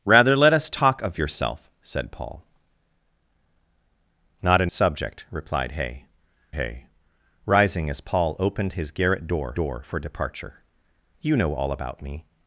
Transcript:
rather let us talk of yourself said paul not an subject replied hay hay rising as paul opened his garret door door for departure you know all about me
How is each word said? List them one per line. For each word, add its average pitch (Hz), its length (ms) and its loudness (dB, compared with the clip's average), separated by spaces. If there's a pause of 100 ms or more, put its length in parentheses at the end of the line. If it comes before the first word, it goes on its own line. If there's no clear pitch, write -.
rather 120 300 8
let 147 180 6
us 151 160 0
talk 135 320 2
of 98 160 -6
yourself - 520 -4 (120)
said - 300 -6
paul - 320 -12 (2000)
not 92 200 6
an 90 100 2
subject 80 640 -2
replied 67 420 -6
hay 64 340 -8 (460)
hay 62 360 -8 (560)
rising 98 440 2
as 73 120 -6
paul 85 380 -2
opened 98 340 -2
his 76 180 -6
garret 92 360 -2
door 71 280 -4
door 65 280 -4
for 80 180 -8
departure - 640 -8 (580)
you 151 160 0
know 80 180 0
all 69 180 -2
about 64 280 -8
me 71 240 -10 (220)